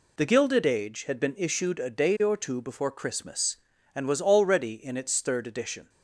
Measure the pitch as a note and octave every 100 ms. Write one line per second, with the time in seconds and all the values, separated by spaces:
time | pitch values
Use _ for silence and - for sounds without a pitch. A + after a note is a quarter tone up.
0 | _ - D3 B3 C#4+ B3+ D3+ A#2 G#2 A2
1 | - B2+ C#3 C#3 E3+ - F3+ F3 B2+ A#2
2 | D3+ G#3 G#3 G#3 - B2 B2 - C#3 -
3 | C3 - C#3+ - - - _ _ _ C#3
4 | C3+ C#3+ G3 G#3 F#3+ F#3 A#2+ A2 C3+ B2+
5 | C3 - - B2+ A#2 A2 A2+ G2+ D#2+ _